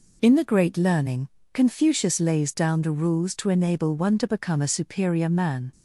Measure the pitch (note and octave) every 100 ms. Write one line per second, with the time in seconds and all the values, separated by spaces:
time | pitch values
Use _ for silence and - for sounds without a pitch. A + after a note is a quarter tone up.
0 | _ _ A3+ C#4 D4+ G3+ F3 F3 F#3 E3+
1 | C3 B2+ C#3 - _ - B3+ - D#4 C#4+
2 | F#3 - E3 D#3+ D3 - D#3+ D#3+ D#3+ D3
3 | E3+ E3 F3+ - G3+ F3+ F3 E3+ D#3+ D3+
4 | F#3+ G#3+ A#3+ G#3+ - D3+ C#3+ - E3 -
5 | F#3 E3 E3 F3 F3 C3 B2+ _